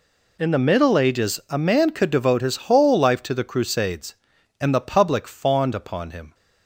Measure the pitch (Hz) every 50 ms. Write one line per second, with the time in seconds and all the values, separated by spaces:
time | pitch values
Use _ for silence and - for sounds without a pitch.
0 | _ _ _ _ _ _ _ _ 190 170 160 135 127 139 180 254 294 277 - 151
1 | 131 131 127 123 110 101 - - _ _ 143 139 156 180 214 285 330 320 311 -
2 | 202 160 143 135 117 131 127 123 123 131 - - - - 233 269 294 294 262 190
3 | 139 127 127 120 - - 131 127 120 - - 131 117 - - 120 107 95 87 78
4 | - - - _ _ _ _ _ _ _ _ _ 139 143 135 123 - - - 196
5 | 202 165 139 110 - - - - - 139 135 135 135 131 110 101 - - 104 87
6 | 85 82 82 85 80 73 _ _ _ _ _ _ _